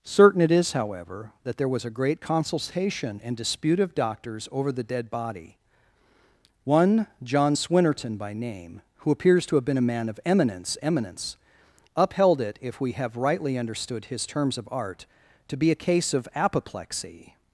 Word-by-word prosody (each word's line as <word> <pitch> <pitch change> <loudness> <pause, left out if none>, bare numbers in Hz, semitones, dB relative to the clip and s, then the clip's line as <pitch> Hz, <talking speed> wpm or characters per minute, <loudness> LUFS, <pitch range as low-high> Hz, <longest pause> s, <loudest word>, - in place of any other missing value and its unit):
Certain 200 -3 +8
it 165 0 +5
is, 175 0 +4
however, 105 -3 -6
that 120 -2 -7
there 140 - 0
was 125 -2 -2
a 120 - -6
great 130 +7 -1
consultation 160 - -2
and 120 0 -6
dispute 155 - 0
of 195 -3 0
doctors 110 0 -4
over 135 +1 -1
the 125 -1 -5
dead 120 -1 -6
body. 115 -8 -8 1.1
One, 180 +10 +5 0.2
John 145 +3 +3
Swinnerton 145 -9 +2
by 105 0 -9
name, 105 -7 -10 0.2
who 150 - 0
appears 180 +3 +5
to 155 - +1
have 135 -4 +3
been 140 -2 +1
a - - +1
man 120 -2 0
of 110 - -9
eminence 125 - +1
eminence, 145 - -3 0.6
upheld 185 -2 +4
it, 105 -3 -5
if 125 0 -9
we 125 -3 -2
have 125 -3 -6
rightly 140 0 0
understood 115 -2 -6
his 115 0 -4
terms 140 -4 -2
of 115 - -10
art, - - -7 0.4
to 145 - -7
be 160 +2 +4
a - - +1
case 175 -1 +1
of 135 -3 -1
apoplexy. - - -4
130 Hz, 170 wpm, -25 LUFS, 115-160 Hz, 1.1 s, Certain